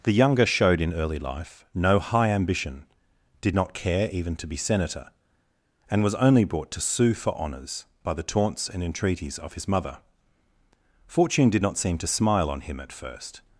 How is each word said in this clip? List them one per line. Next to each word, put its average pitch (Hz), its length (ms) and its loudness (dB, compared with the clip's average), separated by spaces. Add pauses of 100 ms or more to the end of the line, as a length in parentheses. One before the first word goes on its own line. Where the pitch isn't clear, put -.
The 113 80 2
younger 123 360 6
showed 90 340 4
in 82 120 0
early 80 260 -2
life 69 460 -10 (100)
no 95 240 4
high 113 300 2
ambition, 87 560 -2 (540)
did 95 160 0
not 92 200 0
care 95 360 -2
even 87 280 -4
to - 100 -12
be 78 100 -8
senator, 85 540 -4 (760)
and 104 140 2
was 104 120 2
only 127 300 6
brought 80 280 -6
to - 80 -8
sue 117 340 2
for - 200 -4
honours 65 500 -10 (180)
by 82 100 -4
the 78 100 -6
taunts - 460 -2
and 90 140 -6
entreaties 85 560 -4
of 80 160 -14
his - 120 -10
mother. 92 320 -2 (1080)
Fortune 160 420 2
did 101 140 2
not 98 160 0
seem 87 220 -2
to - 80 -6
smile 104 420 0
on 71 120 -6
him 69 180 -10
at 67 120 -16
first. - 500 -16 (180)